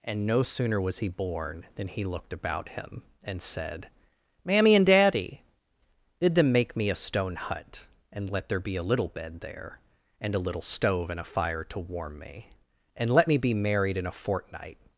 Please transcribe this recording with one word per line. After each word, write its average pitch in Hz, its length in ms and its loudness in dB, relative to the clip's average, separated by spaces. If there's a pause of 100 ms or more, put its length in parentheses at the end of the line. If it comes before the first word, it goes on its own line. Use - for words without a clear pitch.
And 104 220 -2
no 117 180 4
sooner 113 380 0
was 92 180 -2
he 107 80 -2
born 82 680 -6
than 101 120 -6
he 104 160 -6
looked 90 300 -6
about 85 360 -6
him, - 340 -12 (200)
and 92 180 -6
said," 80 480 -4 (540)
Mammy 214 320 6
and 196 100 8
daddy! 190 580 4 (760)
Bid 170 160 2
them 151 160 6
make 123 240 2
me 117 140 0
a 113 60 0
stone 95 400 -2
hut, - 520 -8 (240)
and 101 180 -6
let 95 200 -4
there 98 100 0
be 95 160 -4
a 87 80 -4
little 104 240 0
bed 82 340 -10
there, - 380 -14 (400)
and 104 160 -2
a 98 40 2
little 87 220 -4
stove 90 480 0
and 85 100 -6
a 82 40 -8
fire 82 420 -2
to - 140 -8
warm 82 400 -8
me, 73 320 -16 (440)
and 117 140 0
let 160 200 6
me 151 100 4
be 123 160 2
married 101 440 2
in 90 100 -2
a 87 40 -4
fortnight - 680 -6 (180)